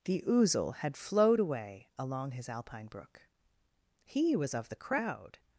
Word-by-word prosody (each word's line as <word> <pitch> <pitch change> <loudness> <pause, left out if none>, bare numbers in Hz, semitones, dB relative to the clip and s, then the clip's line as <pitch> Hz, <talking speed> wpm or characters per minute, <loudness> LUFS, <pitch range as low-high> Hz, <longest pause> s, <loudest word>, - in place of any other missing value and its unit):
The 185 -1 -1
ouzel 225 -8 +4
had 150 -2 -5
flowed 215 +3 +5
away 110 - -4
along 135 +1 -5
his 125 -1 -10
alpine 115 -2 -10
brook. 110 - -18 0.8
He 300 +1 +1
was 140 - -1
of 115 -1 -5
the - - -9
crowd. - - -4
135 Hz, 150 wpm, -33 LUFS, -, 0.8 s, flowed